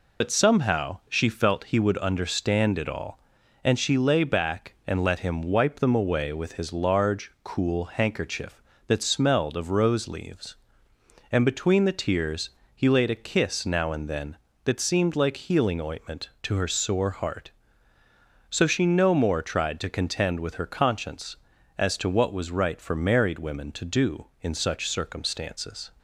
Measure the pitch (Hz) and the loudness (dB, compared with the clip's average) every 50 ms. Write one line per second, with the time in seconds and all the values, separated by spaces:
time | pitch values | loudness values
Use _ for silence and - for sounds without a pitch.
0 | _ _ _ _ 113 - - - - 214 233 202 131 107 85 76 69 69 95 - | _ _ _ _ -4 -2 0 4 6 6 6 6 4 2 2 0 -2 -6 -8 -12
1 | _ _ - - 127 113 - - 117 104 98 - - - - 117 104 104 98 95 | _ _ -2 0 0 0 2 4 4 4 4 2 -2 0 2 4 4 4 2 2
2 | 95 95 95 90 90 85 - - - - 104 107 110 107 98 85 76 - - - | 0 0 0 0 -2 -2 -4 -2 0 2 2 4 2 2 0 0 -2 -4 -6 -6
3 | - - - _ _ _ _ _ _ _ _ _ _ 135 127 123 - - 139 131 | -8 -10 -12 _ _ _ _ _ _ _ _ _ _ 0 2 2 2 0 2 2
4 | 127 139 147 165 165 135 110 95 82 80 80 - _ - _ _ _ - 95 92 | 4 2 2 2 2 2 0 0 0 -2 -4 -6 _ -20 _ _ _ -2 -2 0
5 | 90 92 90 - - 90 82 82 80 85 95 110 127 147 143 - 143 127 120 117 | 2 0 0 0 -2 -4 -2 -2 -2 0 2 2 2 2 0 0 2 2 2 2
6 | 101 90 87 78 73 73 76 80 82 - - - 85 78 87 85 87 92 95 98 | 2 0 0 -2 -2 -4 -4 -6 -8 -8 -6 -8 -8 -6 -4 -2 2 2 4 4
7 | 101 104 104 101 - - _ _ _ - - - 90 87 85 87 85 - - - | 2 2 0 -2 -6 -16 _ _ _ -8 -2 -2 0 0 0 -2 -4 -4 -2 0
8 | 113 107 107 - 82 - - - - - - _ _ _ _ _ _ - 185 - | 0 0 0 -4 -8 -8 -8 -10 -10 -12 -14 _ _ _ _ _ _ 0 0 2
9 | - - - - 135 139 139 104 78 76 78 85 85 82 95 101 110 113 120 110 | 2 -2 0 2 2 4 4 2 0 -2 -4 -6 -4 0 2 4 4 4 2 0
10 | - 87 82 82 82 85 87 - - - - _ _ _ _ _ _ _ _ _ | -4 -6 -10 -10 -10 -12 -14 -14 -16 -18 -18 _ _ _ _ _ _ _ _ _
11 | _ _ _ - _ _ - 123 120 127 123 - - 180 190 196 196 190 185 - | _ _ _ -20 _ _ 2 2 2 2 0 0 2 4 4 4 4 2 0 -2
12 | - - 95 85 80 78 78 78 - - _ _ _ _ _ _ 135 131 131 131 | -2 0 0 0 0 -2 -4 -6 -8 -10 _ _ _ _ _ _ 2 4 4 4
13 | 123 117 117 - _ - - 190 135 98 - - - 98 87 85 82 80 78 76 | 4 2 -2 -6 _ -2 0 0 0 0 -2 -6 -2 0 0 0 0 0 -2 -4
14 | 76 73 76 73 73 76 - _ _ _ _ _ _ 131 123 - - - 175 180 | -4 -6 -6 -6 -6 -8 -12 _ _ _ _ _ _ -2 -2 0 -2 0 2 2
15 | 175 170 156 147 143 139 135 - - - 180 160 123 101 85 82 80 78 80 - | 2 2 2 2 0 0 0 -6 -6 0 2 2 4 2 0 -2 -4 -6 -8 -8
16 | _ - 80 - - - _ _ - - 104 95 92 85 - - - - 101 92 | _ -12 -10 -10 -12 -16 _ _ -4 -2 0 0 0 -2 -2 -4 -2 -2 0 0
17 | 95 98 95 - - 80 80 - - - _ _ _ _ _ _ _ _ _ _ | 0 -2 -2 -2 -6 -6 -6 -8 -14 -20 _ _ _ _ _ _ _ _ _ _
18 | _ _ _ _ _ _ _ _ _ _ - - 170 156 - - 180 175 175 180 | _ _ _ _ _ _ _ _ _ _ 0 2 2 2 4 2 2 2 4 4
19 | 185 190 180 151 120 104 90 80 78 - - 95 80 78 76 78 - 95 - - | 4 4 4 4 4 4 2 0 -2 -2 -2 -2 -2 -2 -4 -6 -8 -6 -2 -2
20 | 92 85 - - 104 92 87 85 82 82 - - 82 - - - 139 127 113 101 | -2 -2 0 0 0 0 0 -2 -4 -6 -6 -6 -8 -8 -2 0 0 0 0 -2
21 | - - - - - - - _ _ _ _ _ _ _ _ - 98 95 - - | -8 -12 -12 -12 -14 -14 -14 _ _ _ _ _ _ _ _ -2 -2 -2 0 -2
22 | - 95 90 110 120 - 104 92 87 85 87 92 95 85 76 - - - 85 80 | -2 0 2 2 2 2 0 -6 -6 -4 -2 0 0 0 -2 -6 -6 -4 -2 0
23 | 82 95 113 127 113 92 82 78 78 78 73 71 71 73 - - - 85 - 127 | 2 2 4 4 2 2 0 -4 -6 -6 -6 -6 -8 -10 -10 -10 -10 -2 0 0
24 | 135 101 73 - - _ _ _ - 85 80 - - 95 80 - - - - - | 0 0 -2 -6 -14 _ _ _ -6 -6 -4 -2 -2 -2 -2 -2 -6 -6 -4 -4
25 | 80 - - 80 76 - - - 80 - - - - - - - - - _ _ | -6 -6 -8 -8 -8 -6 -6 -6 -8 -10 -10 -12 -12 -12 -12 -16 -18 -18 _ _